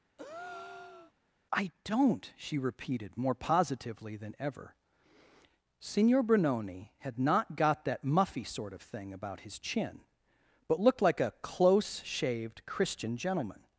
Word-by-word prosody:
"I 190 -5 0
don't!" 230 +1 +2
she 150 - -5
repeated 125 -4 -5
more 130 +1 +1
positively 120 - -1
than 105 0 -12
ever. 140 -1 -8 1.0
"Signor 235 - +4
Brunoni 120 - +1
had 135 -3 -9
not 155 +6 +2
got 150 -1 +3
that - - -3
muffy 175 +8 +2
sort 100 -3 -7
of 90 - -15
thing 100 -1 -11
about 95 -2 -10
his - - -11
chin, - - -4 0.7
but 160 - +2
looked 255 +2 +5
like 175 -4 +5
a - - 0
close 185 +2 +3
shaved 115 -2 -4
Christian 120 - -2
gentleman." 160 - -4
135 Hz, 125 wpm, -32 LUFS, 110-185 Hz, 1.0 s, looked